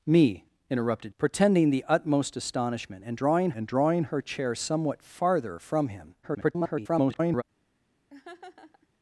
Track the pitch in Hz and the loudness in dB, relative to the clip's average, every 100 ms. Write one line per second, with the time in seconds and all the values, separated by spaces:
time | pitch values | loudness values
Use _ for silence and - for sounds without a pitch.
0 | - 170 139 90 _ _ _ 127 117 113 | 4 6 6 2 _ _ _ -2 -2 -4
1 | 110 _ 147 - 202 180 156 135 - 160 | -6 _ -2 2 4 6 4 2 2 0
2 | 160 143 135 123 - 131 120 117 - 92 | 2 0 0 -6 -6 -4 -4 -4 -10 -14
3 | 110 117 139 170 185 113 107 127 151 170 | -10 -2 0 2 0 -4 -2 2 2 2
4 | 147 143 - - 127 117 - 160 156 - | -2 -4 -6 -6 -4 -4 -4 -2 -2 -6
5 | - - 180 180 113 85 - 156 139 98 | -14 -2 0 0 -2 -12 -4 -2 -2 -6
6 | 80 _ - 147 151 175 170 151 - 165 | -16 _ -8 -2 -2 -2 -4 -4 -2 0
7 | 135 - 170 151 - _ _ _ _ _ | 0 0 -2 -2 -4 _ _ _ _ _
8 | _ 285 370 359 370 - 320 _ _ _ | _ -20 -20 -20 -20 -20 -20 _ _ _